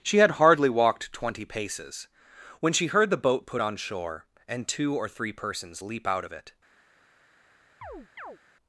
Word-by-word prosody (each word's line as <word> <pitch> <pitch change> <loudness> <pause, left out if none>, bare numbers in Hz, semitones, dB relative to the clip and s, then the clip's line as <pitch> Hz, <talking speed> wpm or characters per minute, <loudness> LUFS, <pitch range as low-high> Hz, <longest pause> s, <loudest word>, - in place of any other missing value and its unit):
She 210 - +1
had 210 0 +9
hardly 155 -3 +7
walked 115 -2 +1
twenty 115 -3 -7
paces, 105 -2 -8 0.5
when 160 +1 +1
she 170 0 +3
heard 210 +4 +3
the 190 - +3
boat 130 -4 0
put 125 - -5
on 105 -1 -2
shore, 85 -4 -8 0.2
and 120 -1 -7
two 145 -1 -1
or 110 - -4
three 105 +1 -7
persons 90 -4 -8
leap 110 +4 -10
out 95 -1 -1
of - - -13
it. - - -17
115 Hz, 160 wpm, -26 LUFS, 105-150 Hz, 0.5 s, had